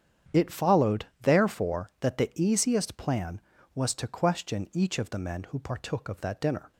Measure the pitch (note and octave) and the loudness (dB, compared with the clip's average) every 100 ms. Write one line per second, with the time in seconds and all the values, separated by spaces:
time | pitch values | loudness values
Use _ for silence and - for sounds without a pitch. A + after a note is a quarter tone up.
0 | _ _ - D#3 - - D#3+ F#3+ A2 G#2+ | _ _ 0 2 2 0 4 4 4 0
1 | - _ - E3 G#3+ - F2+ E2+ G#2+ _ | -4 _ 4 4 4 0 -2 -2 -6 _
2 | C3 - A#2+ - F#3 A3 - A#3 - - | -4 0 -2 0 2 2 2 0 -2 -6
3 | - B2 F2 F#2 _ _ _ C3+ B2+ - | -2 -2 -2 -10 _ _ _ -4 -4 -2
4 | B2 - E3+ F3 - G#2+ G2 E3+ F#3 - | -8 0 0 0 -4 -6 -4 -2 0 -2
5 | A2+ G2+ F2+ F2 F#2 C3+ - B2+ - - | -4 -4 -4 -6 -6 -10 -6 -8 -6 -6
6 | - G2+ F#2+ G2+ D3+ C3 - | -6 -6 -6 -2 -2 -2 -8